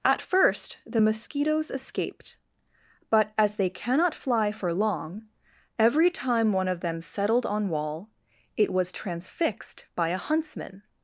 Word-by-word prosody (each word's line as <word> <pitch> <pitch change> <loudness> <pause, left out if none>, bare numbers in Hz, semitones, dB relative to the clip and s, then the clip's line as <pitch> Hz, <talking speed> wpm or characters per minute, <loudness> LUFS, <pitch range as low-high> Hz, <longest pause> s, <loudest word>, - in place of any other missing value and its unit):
At - - +3
first 375 +1 +2
the 225 - 0
mosquitoes 290 +9 +1
escaped, 265 0 -3 0.7
but, 215 -1 +3
as 210 -1 +4
they 190 -3 +1
cannot 275 - +1
fly 225 -5 0
for 185 -5 -3
long, 205 +1 -2 0.5
every 290 +11 +5
time 235 -8 +1
one 190 -1 0
of 180 -2 -2
them 165 -1 -3
settled 205 +9 +1
on 210 0 -1
wall, 155 +5 -4 0.5
it 210 - +2
was 185 -1 +1
transfixed 190 - -2
by 170 -1 +1
a 185 - -1
huntsman. 305 -9 -3
215 Hz, 140 wpm, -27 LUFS, 185-245 Hz, 0.7 s, every